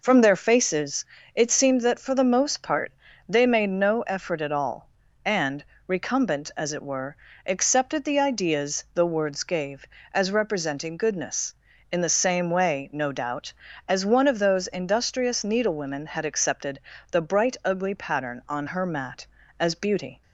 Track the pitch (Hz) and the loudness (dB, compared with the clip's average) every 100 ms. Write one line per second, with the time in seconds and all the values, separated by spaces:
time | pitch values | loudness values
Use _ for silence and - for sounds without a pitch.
0 | - 254 220 180 - 240 - 156 143 - | 8 8 8 6 4 4 4 -2 -2 -6
1 | - - - - 240 - 269 254 240 - | -10 -20 -8 0 2 4 4 4 2 -2
2 | - 262 254 240 294 - - 151 - _ | -2 2 4 4 2 -4 -2 -2 -2 _
3 | - - - 220 247 233 202 190 202 226 | -20 -20 0 4 4 4 2 2 2 2
4 | - 190 - 165 147 147 135 - - _ | -2 -6 -4 -4 -2 -2 -2 -6 -16 _
5 | _ _ 190 208 139 143 - - - 185 | _ _ -2 0 0 -4 -12 -20 -4 -4
6 | - 254 226 143 147 - 151 151 143 135 | 0 0 0 -2 -6 -8 -6 -6 -6 -8
7 | 135 - - - - 190 - 254 262 311 | -8 -12 -20 -12 -6 -2 2 2 2 -4
8 | 285 285 277 220 175 147 143 147 - 175 | 0 0 0 0 0 0 -2 -6 -4 0
9 | 175 160 151 143 - 170 139 135 - - | 0 0 -4 -6 -4 -4 -4 -10 -20 -20
10 | - - 190 208 214 196 160 143 165 165 | -4 -2 0 0 0 -2 -2 -4 -8 -2
11 | 220 190 120 - - _ _ _ _ 180 | -2 -2 -6 -6 -8 _ _ _ _ -2
12 | 165 - 180 180 175 175 185 139 139 147 | 0 0 0 0 0 2 2 0 -6 -4
13 | 147 135 120 127 - - - - - 190 | -4 -4 -6 -6 -10 -18 -20 -16 -2 -2
14 | 196 247 277 226 202 190 180 185 180 220 | 4 4 4 2 2 2 -2 -8 -2 -2
15 | 240 254 247 240 202 226 220 151 139 139 | 0 -2 -2 -2 -2 0 0 -2 -6 -8
16 | 151 160 151 - - 139 143 139 - - | -6 -6 -4 -2 -2 -2 -6 -8 -16 -20
17 | - 175 160 196 247 - - 190 196 196 | -2 -2 2 2 2 0 -4 -2 -4 -6
18 | - 147 127 123 - 147 143 180 185 151 | -4 -4 -4 -10 -8 -6 -4 -4 -4 -4
19 | 127 - - _ - _ 170 165 208 196 | -6 -12 -20 _ -20 _ -2 0 -2 -2
20 | 131 - _ | -4 -16 _